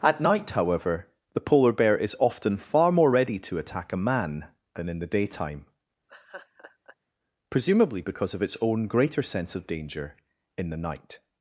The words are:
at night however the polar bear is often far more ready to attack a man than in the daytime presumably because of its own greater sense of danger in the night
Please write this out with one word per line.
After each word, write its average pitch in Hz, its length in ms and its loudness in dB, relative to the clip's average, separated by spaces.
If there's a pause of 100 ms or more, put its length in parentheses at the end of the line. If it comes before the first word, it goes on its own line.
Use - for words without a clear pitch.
at 156 160 4
night 202 320 2
however 87 560 0 (260)
the - 80 -2
polar 131 300 6
bear 110 240 4
is 104 240 -2
often 107 380 0
far 165 340 2
more 165 200 4
ready 123 300 2
to - 180 -6
attack - 340 -6
a 95 60 -4
man 90 480 -2 (300)
than 85 120 -6
in 85 120 -6
the 85 60 -6
daytime 80 600 -4 (1900)
presumably 156 500 2
because 95 320 -4
of 90 80 -4
its - 180 -2
own 113 280 0
greater 139 340 0
sense 92 340 -6
of 90 120 -8
danger 76 480 -8 (420)
in 90 140 -4
the 80 60 -6
night 80 420 -8 (220)